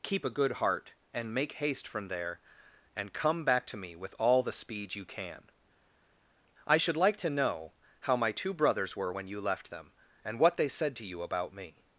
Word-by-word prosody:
Keep 195 -1 -1
a - - 0
good 135 -3 +2
heart, - - 0 0.2
and 115 -2 -4
make 140 +5 0
haste 145 -3 -2
from 105 -3 -6
there, 85 -2 -4 0.5
and 100 -1 -5
come 160 +1 +1
back 125 -2 +4
to - - -5
me 90 -4 -10
with 95 +3 -10
all 125 +3 +6
the - - -3
speed 105 -4 -5
you 100 -1 -8
can. - - -9 1.2
I 150 +1 +7
should 165 0 +2
like 195 +5 +5
to 165 - 0
know 135 - 0 0.3
how 130 - +4
my 115 -3 +2
two 190 - -2
brothers 150 - +2
were 95 -2 -2
when 95 +1 -6
you 100 +1 -6
left - - -2
them, - - -12 0.3
and 110 +3 -5
what 170 +1 +8
they - - +3
said 145 -2 0
to 115 - -7
you 90 -2 -7
about 90 +1 -3
me." 95 -5 -13
115 Hz, 210 wpm, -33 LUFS, 95-150 Hz, 1.2 s, what